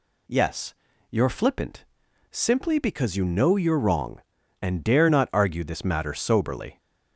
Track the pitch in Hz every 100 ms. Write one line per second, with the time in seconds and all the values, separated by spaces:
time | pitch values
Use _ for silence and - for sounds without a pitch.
0 | _ _ - 127 87 - - _ _ _
1 | _ 107 127 - 247 - 78 - _ _
2 | _ _ _ - - 262 - 311 226 -
3 | 123 90 90 87 143 202 165 156 107 80
4 | 60 55 _ _ _ _ 92 90 90 135
5 | 165 147 131 104 101 82 80 82 92 80
6 | 76 73 - 113 78 64 53 - _ _
7 | _